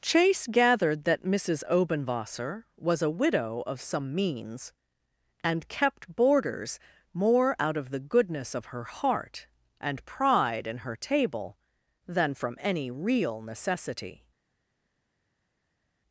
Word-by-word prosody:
Chase 360 -1 +5
gathered 220 -11 +5
that 165 +1 +2
Missus 185 -5 0
Obenwasser 145 - -1
was 170 0 0
a 155 - +3
widow 135 - 0
of 135 - -5
some 135 +2 -4
means 125 - -4 0.7
and 165 -1 -1
kept 275 - -1
boarders 270 +3 +2 0.3
more 245 +8 +4
out 155 +1 0
of 135 -4 -6
the 135 - -3
goodness 145 - 0
of 120 -3 -5
her 120 +1 -9
heart - - -3 0.3
and 140 -3 -4
pride 255 - +2
in 115 +2 -6
her 120 -2 -8
table 270 - -1 0.5
than 175 -5 +1
from 120 -2 -6
any 170 -10 -2
real 140 - -1
necessity. 155 - -5
165 Hz, 120 wpm, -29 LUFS, -, 0.7 s, Chase